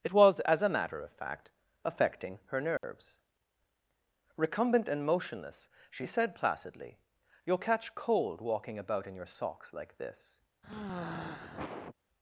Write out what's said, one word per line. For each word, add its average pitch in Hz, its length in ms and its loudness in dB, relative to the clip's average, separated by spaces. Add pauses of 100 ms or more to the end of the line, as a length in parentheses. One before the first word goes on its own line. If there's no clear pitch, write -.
It - 100 -4
was, 202 280 10
as - 220 4
a 208 60 2
matter 87 320 0
of 73 100 -10
fact, - 400 -8 (340)
affecting 98 600 0
her 131 140 -4
nerves. - 600 -6 (1160)
Recumbent 220 540 2
and 147 160 -2
motionless, 123 640 -2 (220)
she 127 160 -8
said 226 260 0
placidly: - 640 -4 (480)
"You'll 180 140 2
catch 220 340 -2
cold 135 480 0
walking 110 380 -2
about 98 260 -2
in 98 80 -10
your 90 140 -10
socks - 460 -8
like 78 260 -12
this." - 420 -12 (1800)